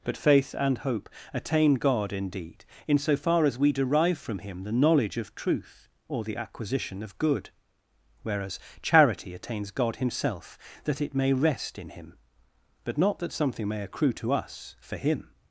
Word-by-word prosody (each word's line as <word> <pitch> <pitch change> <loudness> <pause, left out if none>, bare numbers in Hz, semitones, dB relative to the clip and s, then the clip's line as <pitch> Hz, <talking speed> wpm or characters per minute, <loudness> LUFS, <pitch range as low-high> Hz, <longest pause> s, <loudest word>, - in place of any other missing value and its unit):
But - - -3
faith 140 -2 +5
and 135 -3 +1
hope 125 -7 -3 0.2
attain 155 -2 +3
God 120 -6 +1
indeed 95 -4 -7 0.2
in 145 - +5
so 145 +1 +2
far 165 +2 +3
as 135 -4 0
we 145 +1 +5
derive 150 +6 +2
from 110 -8 -6
Him 95 -2 -9
the 105 - -7
knowledge 135 -2 +4
of 115 - -6
truth - - -4 0.2
or 115 - -3
the 110 -1 -6
acquisition 115 -3 -4
of 100 -2 -12
good, 155 -3 0 0.7
whereas 100 -3 -4 0.2
charity 90 - +5
attains 105 +2 -6
God 115 0 -1
Himself 125 -5 -3 0.3
that 150 -1 -2
it 145 -1 -3
may 135 0 +3
rest 145 +2 0
in - - -10
Him, - - -15 0.7
but - - -5
not 195 +6 +3
that 170 - -4
something 130 -8 -1
may 105 0 -3
accrue 100 - 0
to - - -4
us - - -4
for - - -8
Him. - - -1
130 Hz, 175 wpm, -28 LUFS, 105-145 Hz, 0.7 s, faith